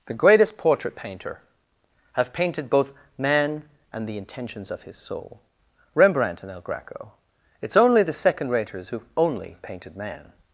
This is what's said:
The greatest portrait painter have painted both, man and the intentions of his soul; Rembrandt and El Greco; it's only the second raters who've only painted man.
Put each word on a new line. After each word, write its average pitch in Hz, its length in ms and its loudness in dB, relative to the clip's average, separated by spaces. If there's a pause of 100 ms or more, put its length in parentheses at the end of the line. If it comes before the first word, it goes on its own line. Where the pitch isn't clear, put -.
The 117 60 -8
greatest 202 440 6
portrait - 380 0
painter 92 460 -12 (720)
have 123 200 -2
painted 165 360 -4
both, 139 240 2 (240)
man 147 460 0 (300)
and 110 140 -6
the 107 100 -8
intentions 104 540 -12
of - 120 -10
his 87 140 -18
soul; - 440 -12 (520)
Rembrandt 143 480 4
and 95 100 -12
El 90 100 -14
Greco; - 500 -10 (500)
it's 135 140 -4
only 233 260 6
the 160 100 0
second 151 380 0
raters 104 400 -4
who've 117 160 -8 (120)
only 107 440 0
painted 90 340 -14
man. 82 360 -10 (220)